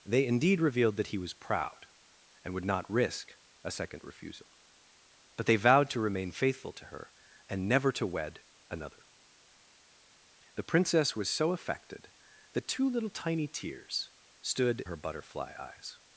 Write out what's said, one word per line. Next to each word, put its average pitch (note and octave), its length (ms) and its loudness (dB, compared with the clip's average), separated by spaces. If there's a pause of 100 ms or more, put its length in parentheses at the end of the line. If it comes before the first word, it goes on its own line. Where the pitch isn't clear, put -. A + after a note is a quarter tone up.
They B2 200 4
indeed C#3+ 360 4
revealed A#2+ 360 4
that G#2 120 0
he G#2 100 -2
was F2+ 160 -4
proud, - 520 -4 (580)
and F2+ 100 -6
would F#2 100 -4
not F#2+ 260 -2
risk E2+ 460 -2 (280)
a - 80 -6
second - 300 -8
refusal; - 440 -14 (920)
but A2+ 100 -2
they A#2 100 8
vowed B2+ 340 6
to B2 100 -2
remain F#2+ 320 -2
faithful C3 400 -2
to - 140 -18
her, - 260 -16 (380)
and F#2+ 180 -2
never C3+ 240 4
to A#2+ 140 -2
wed D#2+ 340 -4 (300)
another. D#2 340 -10 (1500)
The C3+ 80 -4
princess E3 540 2
was G2+ 100 -2
so D#3+ 240 0
affected, - 600 -8 (420)
that - 120 -2
two C4+ 240 0
little A3+ 200 -2
tiny E3 360 -2
tears - 680 -10 (280)
stood B2 440 0
her F2 120 -6
butterfly D2+ 640 -8
eyes. - 400 -14 (180)